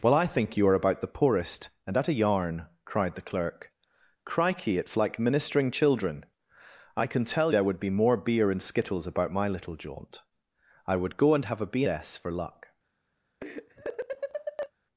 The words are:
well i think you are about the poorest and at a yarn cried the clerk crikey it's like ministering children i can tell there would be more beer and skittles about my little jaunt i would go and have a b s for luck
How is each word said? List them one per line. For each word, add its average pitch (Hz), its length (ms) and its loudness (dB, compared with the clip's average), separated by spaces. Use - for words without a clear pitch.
well 120 120 6
i 170 100 4
think 117 320 -2
you 101 100 6
are 95 60 6
about 95 280 2
the - 60 -4
poorest - 600 0
and 95 100 -6
at 127 120 0
a 170 60 0
yarn 92 540 0
cried 92 280 -2
the 92 140 -12
clerk - 440 -6
crikey 165 540 0
it's - 180 -2
like 107 220 0
ministering 135 500 0
children 101 560 0
i 113 80 2
can 120 180 -2
tell 160 280 0
there 101 160 4
would 95 160 0
be 101 80 -2
more 110 260 4
beer 110 340 2
and 92 120 0
skittles - 440 -2
about 87 340 -2
my 101 100 0
little 87 260 -6
jaunt - 440 -14
i 95 80 2
would 92 220 -2
go 147 160 6
and 139 120 0
have 107 140 -6
a 107 60 -2
b 127 220 -2
s 78 300 -2
for 87 140 -8
luck - 420 -8